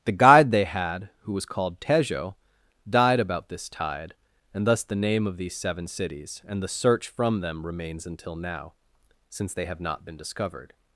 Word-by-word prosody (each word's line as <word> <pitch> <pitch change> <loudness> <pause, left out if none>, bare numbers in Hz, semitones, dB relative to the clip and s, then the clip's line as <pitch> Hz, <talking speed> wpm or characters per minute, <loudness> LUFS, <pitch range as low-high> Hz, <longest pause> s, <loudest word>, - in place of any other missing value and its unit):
The 115 - +1
guide 135 +6 +10
they 105 -3 +4
had, 90 +1 -5
who 105 - -8
was 95 -1 -4
called 90 -2 -5
Tejo, 140 - 0 0.5
died 125 +3 +5
about 90 -7 -3
this - - -10
tide, - - -7 0.4
and 100 +1 -3
thus 115 -1 +3
the 110 - -7
name 105 +1 0
of 95 -3 -7
these 90 -1 -7
Seven 90 -2 -5
Cities 75 -4 -8
and 100 -1 -5
the 95 - -5
search 120 +4 +1
from 115 -4 -1
them 80 -2 -7
remains 85 -1 -9
until 85 0 -11
now, 85 -3 -9 0.6
since 100 -2 -7
they 90 - -5
have 90 -1 -9
not 80 -3 -6
been 80 -2 -15
discovered. 75 - -8
95 Hz, 185 wpm, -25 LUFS, 85-110 Hz, 0.6 s, guide